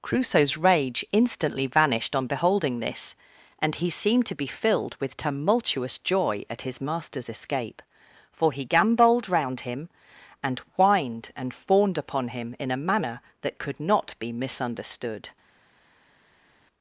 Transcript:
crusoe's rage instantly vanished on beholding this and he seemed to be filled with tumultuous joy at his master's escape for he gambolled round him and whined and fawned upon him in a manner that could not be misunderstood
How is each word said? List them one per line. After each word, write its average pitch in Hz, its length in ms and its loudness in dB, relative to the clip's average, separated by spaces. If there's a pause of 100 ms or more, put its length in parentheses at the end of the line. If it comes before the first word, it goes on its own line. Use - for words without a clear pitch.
crusoe's 185 560 2
rage 156 540 2
instantly 196 560 2
vanished 131 480 2
on 131 100 0
beholding 143 540 0
this - 360 -2 (440)
and 156 160 0
he 175 160 0
seemed 233 340 2
to 170 100 -6
be 143 120 -6
filled 139 480 -2
with - 200 -6
tumultuous 147 840 -2
joy 135 500 0
at - 140 -8
his 127 180 -4
master's 147 480 -4
escape 120 540 -6 (480)
for 160 200 2
he 131 140 -6
gambolled 233 640 4
round 139 340 0
him 131 280 -6 (520)
and 131 180 -4 (180)
whined 160 580 2
and 131 180 -6
fawned 196 440 2
upon 131 320 -4
him 120 300 -8
in 131 120 -4
a 131 60 -2
manner 147 460 -2 (180)
that - 180 -6
could - 220 -8
not 185 380 0
be 117 120 -6
misunderstood 117 1000 -6 (1500)